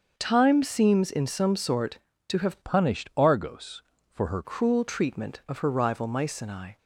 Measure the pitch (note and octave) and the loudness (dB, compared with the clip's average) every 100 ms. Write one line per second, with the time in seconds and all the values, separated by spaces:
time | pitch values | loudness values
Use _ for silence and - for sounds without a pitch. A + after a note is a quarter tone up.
0 | _ _ - A#3 C4+ C#4+ C4+ - G#3+ G3 | _ _ 0 4 6 4 2 2 4 4
1 | F#3+ - C3+ - F#3+ G3 - A#2+ A#2 - | 2 -2 -4 0 0 0 0 -2 -2 -8
2 | _ _ _ F#3 F#3+ - - F#3+ E3 G2+ | _ _ _ -2 -2 -6 -2 2 2 -2
3 | - - D3 B2+ - - - - _ _ | -4 2 4 4 -2 -12 -18 -18 _ _
4 | _ - F#2 F#2 - - A#3 A#3+ A#3+ - | _ -6 -4 -4 -8 -2 0 2 -2 -4
5 | D3+ - G#2+ - - C#3 D3+ B2+ A#2+ A2+ | -4 -4 -10 -12 -12 -4 -2 0 0 -2
6 | A2+ B2 D3+ - G#2+ G2 F#2 G2+ | -4 -4 -6 -6 -10 -10 -14 -18